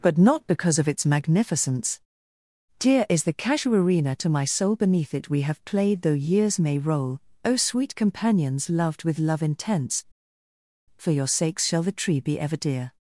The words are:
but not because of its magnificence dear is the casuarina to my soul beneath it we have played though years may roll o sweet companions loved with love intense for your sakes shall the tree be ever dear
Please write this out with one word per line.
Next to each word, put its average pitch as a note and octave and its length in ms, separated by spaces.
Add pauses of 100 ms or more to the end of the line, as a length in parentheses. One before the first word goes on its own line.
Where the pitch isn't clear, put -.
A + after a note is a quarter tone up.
but D#3+ 160
not B3+ 300
because E3 320
of D3+ 80
its - 180
magnificence D3 920 (800)
dear C4 280
is E3+ 160
the E3 100
casuarina F#3 840
to - 120
my D3 160
soul G3+ 300
beneath F#3 380
it C#3+ 160
we C#3+ 120
have D3+ 220
played G3+ 380
though D#3+ 120
years F#3 440
may D3 220
roll C#3+ 400 (260)
o B3 100
sweet B3+ 400
companions F#3 720
loved E3 340
with D#3+ 160
love D#3 240
intense D3+ 600 (920)
for - 160
your C#3 160
sakes - 360
shall E3 180
the F#3+ 100
tree D3+ 260
be D3 200
ever D3 180
dear B2+ 340 (280)